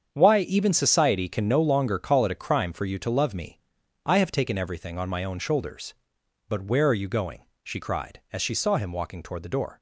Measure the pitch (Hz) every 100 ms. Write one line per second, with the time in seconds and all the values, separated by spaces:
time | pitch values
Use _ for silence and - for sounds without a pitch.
0 | _ 139 185 214 180 190 196 - - -
1 | 147 95 90 - 104 139 160 139 131 95
2 | - 139 104 87 - 147 90 - 98 95
3 | 117 123 147 92 78 - _ _ _ _
4 | - 190 180 - 120 101 90 87 87 85
5 | 92 90 95 92 - 151 80 - - _
6 | _ _ _ _ _ 104 95 127 151 110
7 | 98 110 90 62 _ _ - 98 - 85
8 | 64 - _ 92 - 110 208 185 95 87
9 | 87 90 - 87 87 135 113 -